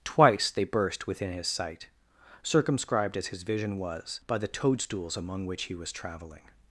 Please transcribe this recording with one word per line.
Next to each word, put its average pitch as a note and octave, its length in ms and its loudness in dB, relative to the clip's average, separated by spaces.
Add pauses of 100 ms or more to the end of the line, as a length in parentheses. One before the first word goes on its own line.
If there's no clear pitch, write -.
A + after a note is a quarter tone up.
Twice C3 480 6
they G#2 120 0
burst G2 440 0
within F#2+ 240 -4
his F2+ 160 -6
sight, E2+ 400 -6 (560)
circumscribed A#2+ 720 2
as F#2 100 -4
his F#2 160 -10
vision G#2+ 340 -2
was E2+ 500 -6
by A#2 100 0
the G#2 100 -2
toadstools G#2+ 720 -2
among F#2+ 280 -4
which F#2 180 -6
he F#2 120 -6
was E2+ 160 -8
traveling. E2 500 -10 (300)